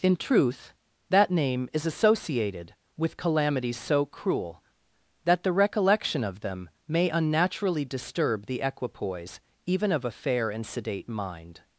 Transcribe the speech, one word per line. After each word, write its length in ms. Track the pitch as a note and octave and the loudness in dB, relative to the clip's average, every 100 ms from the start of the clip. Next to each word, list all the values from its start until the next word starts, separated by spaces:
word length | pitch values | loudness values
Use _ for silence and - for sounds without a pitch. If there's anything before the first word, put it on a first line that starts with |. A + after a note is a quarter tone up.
In 140 | F#3 | 2
truth 580 | F3+ - B3 C3 B2+ - _ _ _ _ | 2 4 4 4 -2 -16 _ _ _ _
that 180 | F#3 G3+ | 2 4
name 400 | F3+ C3+ B2+ B2+ | 2 2 0 -2
is 120 | D#3 | -2
associated 880 | D#3+ - G#3+ A3+ - B2+ G#2 F2+ E2+ _ _ - | -4 2 4 4 0 -2 -2 -4 -12 _ _ -4
with 200 | D#3+ - | -4 -2
calamities 600 | F3 D#3 D3 C#3 A#2+ A#2+ | 0 2 2 0 -2 -4
so 260 | - C#3+ | 0 2
cruel 600 | C#3+ - G3 C#3 E2+ E2+ _ _ _ _ _ _ | 2 -4 -2 -2 -4 -10 _ _ _ _ _ _
that 180 | E3+ F3 | 0 2
the 80 | F#3+ | 2
recollection 720 | F3+ G3+ A3 F#3+ G#3+ - C#3+ | 2 2 2 2 2 0 -2
of 160 | G#2+ F#2+ | -2 -4
them 320 | G2+ F#2 F2 _ - | -6 -6 -10 _ -4
may 220 | D#3+ F3+ | 0 2
unnaturally 760 | E3 D#3+ D#3 F3+ - G3 E3 | 2 0 2 0 0 -2 -2
disturb 640 | C3+ C3 - - C#3+ G#2+ G#2 | -4 -6 -6 -2 0 0 -2
the 140 | B2+ | -4
equipoise 800 | C3+ - B2 - G2+ F2+ F2 - _ _ - | -4 -4 -8 -4 -6 -4 -10 -16 _ _ -2
even 240 | F3+ G#3 | 0 2
of 120 | D#3 | 0
a 60 | A#2+ | -2
fair 420 | - C#3+ B2 A2+ | -4 -2 0 0
and 160 | G#2+ A2 | -4 -6
sedate 440 | - A2 G2+ - | -6 -4 -6 -6
mind. 520 | A2 F#2+ E2 E2 E2+ _ | -6 -6 -8 -14 -20 _